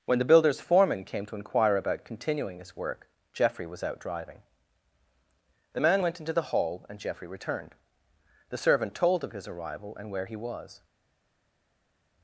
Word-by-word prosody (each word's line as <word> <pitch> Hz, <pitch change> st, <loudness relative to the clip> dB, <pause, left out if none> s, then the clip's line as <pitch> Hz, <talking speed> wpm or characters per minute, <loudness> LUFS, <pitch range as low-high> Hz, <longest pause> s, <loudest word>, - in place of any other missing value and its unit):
When 125 Hz, -1 st, +3 dB
the 125 Hz, -, +1 dB
builder's 160 Hz, -1 st, +8 dB
foreman 175 Hz, -, +4 dB
came 100 Hz, -, -5 dB
to 110 Hz, -, -9 dB
inquire 105 Hz, 0 st, +2 dB
about 95 Hz, -, -2 dB
continuing 115 Hz, -, -4 dB
his 90 Hz, +1 st, -16 dB
work -, -, -6 dB, 0.3 s
Geoffrey -, -, +1 dB
was 90 Hz, +1 st, -11 dB
out -, -, -4 dB
driving; -, -, -8 dB, 1.3 s
the -, -, -3 dB
man 185 Hz, +5 st, +5 dB
went 175 Hz, -1 st, -1 dB
into 160 Hz, +1 st, -4 dB
the 170 Hz, -, +2 dB
hall, 85 Hz, -, -1 dB
and 100 Hz, 0 st, -12 dB
Geoffrey 90 Hz, -, -7 dB
returned 95 Hz, +2 st, -7 dB, 0.7 s
the -, -, -6 dB
servant 100 Hz, -, +3 dB
told 175 Hz, -2 st, +3 dB
of -, -, -9 dB
his 100 Hz, -4 st, -10 dB
arrival 85 Hz, +5 st, -9 dB
and 105 Hz, 0 st, -10 dB
where 95 Hz, -1 st, -4 dB
he 110 Hz, +2 st, -9 dB
was. 120 Hz, +2 st, -9 dB
110 Hz, 165 wpm, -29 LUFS, 95-160 Hz, 1.3 s, builder's